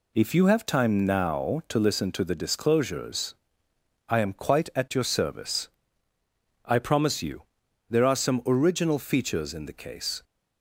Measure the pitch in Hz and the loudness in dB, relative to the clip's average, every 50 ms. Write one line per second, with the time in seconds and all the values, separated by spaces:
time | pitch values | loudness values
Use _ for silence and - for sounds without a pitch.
0 | _ _ _ 113 110 - - 170 185 190 214 226 - - - 139 123 113 107 101 | _ _ _ 0 2 4 4 4 6 6 4 2 2 0 0 2 2 4 4 2
1 | 98 95 98 95 92 85 78 69 67 78 120 160 - _ - 113 104 107 95 - | 2 2 2 2 0 0 0 -2 -2 -2 -4 -4 -6 _ 0 2 2 2 2 0
2 | 107 95 - - 98 82 90 76 85 - - - - 151 156 160 127 95 90 69 | -4 -4 -2 -4 -2 -2 -2 -4 -4 -6 -6 -2 2 2 2 2 2 -2 -6 -8
3 | 60 57 - - - - - _ _ _ _ _ _ _ _ _ _ _ _ _ | -8 -8 -8 -8 -8 -8 -12 _ _ _ _ _ _ _ _ _ _ _ _ _
4 | _ - 117 113 107 98 98 _ - - 139 156 170 - _ 135 127 _ - 131 | _ -2 0 0 0 -2 -4 _ 0 0 2 2 0 -2 _ -4 -4 _ -2 -4
5 | 117 - - - 90 73 65 52 - - - - - _ _ _ _ _ _ _ | -2 0 0 0 0 -2 -4 -10 -10 -6 -6 -6 -8 _ _ _ _ _ _ _
6 | _ _ _ _ _ _ _ _ _ _ _ _ _ - 120 120 - - 151 147 | _ _ _ _ _ _ _ _ _ _ _ _ _ 0 0 0 2 2 0 2
7 | 151 143 - - - 76 65 - - _ _ _ _ _ _ _ _ _ 113 117 | 2 0 -2 -4 -6 -8 -8 -10 -18 _ _ _ _ _ _ _ _ _ 2 2
8 | 123 135 135 127 - 143 131 120 - 127 127 127 143 180 175 - 175 165 151 135 | 4 2 2 0 0 0 -2 0 0 0 2 4 2 2 2 2 0 0 0 -2
9 | - - - 135 - - - 82 76 71 80 80 76 71 - - - - - - | -2 0 0 0 0 0 -4 -4 -4 -4 -8 -10 -10 -12 -14 -14 -14 -14 -12 -8
10 | - - - - _ _ _ _ _ _ _ _ | -8 -8 -8 -8 _ _ _ _ _ _ _ _